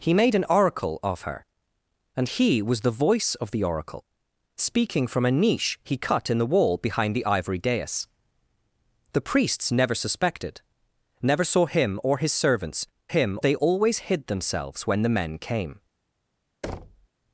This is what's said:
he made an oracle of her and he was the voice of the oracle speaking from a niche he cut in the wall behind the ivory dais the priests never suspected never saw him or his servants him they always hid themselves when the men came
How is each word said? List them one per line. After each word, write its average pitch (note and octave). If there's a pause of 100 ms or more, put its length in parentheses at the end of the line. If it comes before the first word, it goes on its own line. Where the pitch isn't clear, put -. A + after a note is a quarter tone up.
he E3
made A3+
an G3+
oracle E3
of F#2+
her - (680)
and B2+
he F3
was A2
the A#2
voice G3
of -
the G#2
oracle D#2+ (520)
speaking F3+
from B2
a B2
niche D3
he C3+
cut -
in A#2
the A#2
wall C3
behind G#2+
the A2+
ivory G2
dais A#2 (1040)
the C#3+
priests -
never A#2+
suspected - (600)
never D3
saw F3
him A2+
or C3+
his D3
servants G#2 (200)
him A2
they C#3+
always G3+
hid E3
themselves E2+
when G#2
the A#2
men F2
came F#2 (1500)